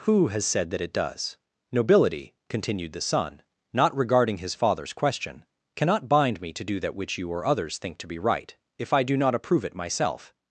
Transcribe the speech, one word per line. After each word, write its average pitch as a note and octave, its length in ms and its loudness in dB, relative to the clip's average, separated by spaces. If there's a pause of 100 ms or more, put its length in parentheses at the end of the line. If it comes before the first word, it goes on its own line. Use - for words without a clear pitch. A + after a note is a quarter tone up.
"Who G3 240 6
has G2+ 180 -2
said F2 240 0
that F2+ 100 -2
it E2+ 120 -6
does?" - 440 -4 (340)
"Nobility," A2+ 640 4 (160)
continued F#2+ 440 -4
the E2+ 80 -8
son, D2+ 420 -2 (280)
not C3+ 240 2
regarding A#2+ 420 4
his F2 180 -8
father's E2+ 380 0
question, - 520 -4 (300)
"cannot D#3+ 340 0
bind C3 320 4
me E2+ 120 -6
to - 100 -10
do G2 160 -2
that E2+ 160 -4
which F#2+ 240 -6
you F2+ 100 -6
or E2+ 160 -4
others G#2 320 -2
think F2 220 -10
to - 80 -14
be E2+ 100 -8
right, F2 380 -2 (240)
if A#2+ 140 -2
I C#3 100 4
do C3 120 0
not C3+ 200 2
approve C3 280 0
it E2+ 120 -6
myself." F2 580 -4 (160)